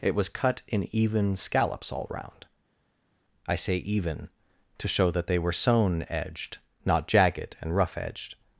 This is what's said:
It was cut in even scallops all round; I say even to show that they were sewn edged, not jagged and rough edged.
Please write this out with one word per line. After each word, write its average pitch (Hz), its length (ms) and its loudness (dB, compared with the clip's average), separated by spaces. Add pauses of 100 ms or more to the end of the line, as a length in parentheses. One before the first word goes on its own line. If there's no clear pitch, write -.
It 92 140 0
was 98 140 2
cut - 380 -2
in - 260 -2
even 107 420 2
scallops - 560 0
all - 180 -8
round; - 360 -12 (1000)
I 87 80 0
say 92 220 0
even 85 520 -2 (500)
to - 80 -6
show 92 240 4
that 85 160 -2
they 90 120 2
were 85 140 0
sewn 98 540 2
edged, 80 520 -8 (260)
not 80 220 2
jagged 90 560 2
and 80 120 -2
rough 92 220 0
edged. - 380 -10 (240)